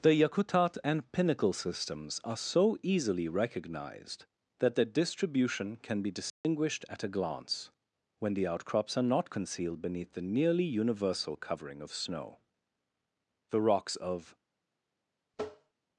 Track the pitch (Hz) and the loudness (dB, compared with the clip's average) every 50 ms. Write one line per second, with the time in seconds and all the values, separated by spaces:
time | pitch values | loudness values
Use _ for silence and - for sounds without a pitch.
0 | - 160 156 156 156 151 - 196 202 - - 180 175 175 - - - 143 156 156 | 8 8 8 8 6 4 4 0 0 2 4 4 4 2 0 -2 -2 0 0 0
1 | 127 _ - - 185 170 139 - 117 98 87 - - 92 85 - - - 80 76 | -2 _ 0 2 4 4 4 4 2 2 2 0 -4 -4 -4 -4 -6 -6 -6 -8
2 | 76 76 - - - 113 113 - - - - 170 190 226 - - - 170 190 180 | -6 -8 -8 -8 -6 -6 -8 -6 -6 0 4 4 4 4 2 0 0 0 2 2
3 | 135 107 92 87 85 80 80 95 110 - - 92 78 82 82 76 73 67 50 52 | 2 2 0 0 0 0 0 0 -2 0 -2 -8 -8 -6 -8 -6 -6 -8 -10 -14
4 | - - - - - _ _ _ _ _ _ _ 123 123 120 135 117 110 107 147 | -14 -14 -14 -16 -16 _ _ _ _ _ _ _ 2 2 4 4 0 2 2 0
5 | 170 165 - - 202 170 139 131 127 120 - - 101 104 117 - - - 113 101 | 0 0 0 -2 -4 0 2 2 2 2 0 -2 -4 -6 -6 -10 -6 -2 -2 0
6 | 98 104 90 104 - - _ _ - 160 165 147 156 151 - - - - 101 - | 0 -2 -4 -4 -8 -8 _ _ -2 -2 0 0 0 -2 -2 -6 -8 -12 -8 -6
7 | - 98 95 98 90 82 - - - - - - - - _ _ _ _ _ _ | -6 -4 -2 -2 -2 -2 -4 -6 -6 -6 -6 -6 -6 -16 _ _ _ _ _ _
8 | _ _ _ _ 110 104 101 98 95 87 85 85 - - - 107 107 - - 131 | _ _ _ _ -2 0 2 2 0 0 0 -4 -4 0 0 0 0 2 0 0
9 | 127 120 127 156 - - - 110 90 - - - 87 85 85 78 82 90 90 87 | 2 2 2 0 0 -2 -4 -6 -4 -4 -4 -4 -4 -4 -4 -4 -4 -4 -4 -4
10 | 90 _ - 92 90 92 104 127 156 170 170 175 180 165 123 104 110 120 113 101 | -8 _ -8 -8 -4 -2 0 2 2 2 2 2 0 0 0 0 2 0 0 2
11 | 101 95 90 - - - 76 - - - 87 78 80 71 71 71 76 71 - - | 0 0 0 0 -4 -6 -8 -8 -6 -6 -6 -6 -6 -12 -10 -12 -12 -10 -8 -8
12 | - - 87 78 64 52 - _ _ _ _ _ _ _ _ _ _ _ _ _ | -6 -4 -6 -6 -6 -10 -14 _ _ _ _ _ _ _ _ _ _ _ _ _
13 | _ _ _ _ _ _ _ _ _ _ - 110 107 110 101 95 - - - - | _ _ _ _ _ _ _ _ _ _ 0 4 4 6 4 4 2 -4 -8 -6
14 | - 90 90 87 80 - - _ _ _ _ _ _ _ _ _ _ _ _ _ | -4 -4 -4 -4 -6 -12 -20 _ _ _ _ _ _ _ _ _ _ _ _ _
15 | _ _ _ _ _ _ _ - 427 427 - _ _ _ _ _ _ _ _ | _ _ _ _ _ _ _ -8 -8 -8 -10 _ _ _ _ _ _ _ _